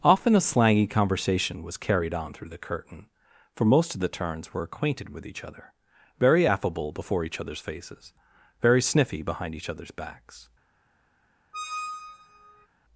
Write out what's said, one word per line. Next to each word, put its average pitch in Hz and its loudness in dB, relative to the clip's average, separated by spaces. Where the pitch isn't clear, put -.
Often 196 6
a 190 6
slangy 110 4
conversation 92 0
was 85 -12
carried 85 0
on 78 -6
through 82 -14
the 85 -14
curtain, - -10
for - 0
most 147 4
of 95 -6
the 92 0
turns 82 -6
were 85 -4
acquainted - -4
with 82 -12
each - -12
other: - -16
very 151 6
affable 85 0
before 85 -4
each 82 -8
other's 80 -10
faces, - -14
very 123 6
sniffy 98 0
behind 80 -6
each - -10
other's 80 -12
backs. - -16